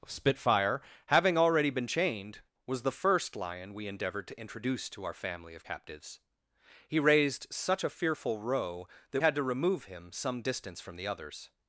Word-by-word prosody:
Spitfire, - - +2 0.3
having 180 -2 +6
already 165 -3 +6
been 130 -3 -3
chained, 110 - -1 0.2
was 130 -1 -4
the 135 - +2
first 185 +6 +2
lion 90 +2 -7
we 105 0 -8
endeavored 100 0 -5
to - - -13
introduce 115 +3 -4
to - - -12
our - - -5
family 85 -1 -8
of 80 - -17
captives. 75 - -11 0.7
He 160 - +1
raised 150 -2 +5
such 185 +1 0
a - - +1
fearful 155 - -2
row 90 -8 -3 0.2
that 135 +1 -1
had 160 -2 +5
to 145 - 0
remove 135 +9 0
him 90 -2 -15
some 125 +4 -4
distance 100 -9 -4
from 85 - -13
the 95 +3 -6
others. 95 -7 -8
125 Hz, 175 wpm, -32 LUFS, 95-150 Hz, 0.7 s, having